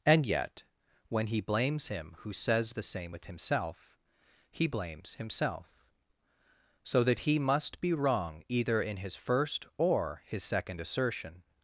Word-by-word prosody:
And 155 -1 +8
yet 100 - -2 0.5
when 110 0 0
he 110 0 -1
blames 125 +9 0
him 80 0 -7
who 105 - -9
says 115 +3 +4
the 110 - -5
same 85 -3 0
with 85 +1 -13
himself, 85 -1 -3 0.5
he - - +1
blames 80 -3 -5
himself; 110 -1 0 1.2
so 125 - +5
that 125 -1 +3
he 150 0 +3
must 140 +1 +1
be 175 -1 +1
wrong 115 - 0
either 120 -2 +2
in 105 -2 -4
his 95 -1 -7
first 135 +4 0
or - - +1
his - - -5
second 90 -2 +1
assertion. 90 -4 -2
110 Hz, 150 wpm, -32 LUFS, 90-130 Hz, 1.2 s, And